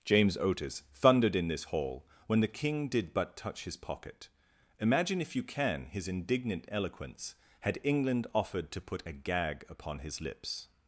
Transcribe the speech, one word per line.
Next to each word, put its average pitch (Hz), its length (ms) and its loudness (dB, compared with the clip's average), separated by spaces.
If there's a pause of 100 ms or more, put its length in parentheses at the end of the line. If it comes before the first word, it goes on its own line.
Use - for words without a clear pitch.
James 104 340 6
Otis 87 460 -2 (100)
thundered 123 420 6
in 87 120 2
this 80 180 -2
hall 67 420 -4 (200)
when 110 140 4
the 110 60 4
king 147 420 -4
did 113 240 0
but 92 220 -2
touch - 300 -10
his 87 120 -8
pocket. - 520 -10 (500)
Imagine 170 420 2
if 147 140 -6
you 127 80 0
can 90 440 -2
his 87 200 -6
indignant 95 640 -2
eloquence 87 680 -6 (260)
had - 220 -2
England 135 500 2
offered 95 380 0
to 92 100 -8
put - 240 -8
a 82 80 -10
gag 76 560 -2
upon 76 300 -8
his 73 220 -10
lips. - 480 -10 (180)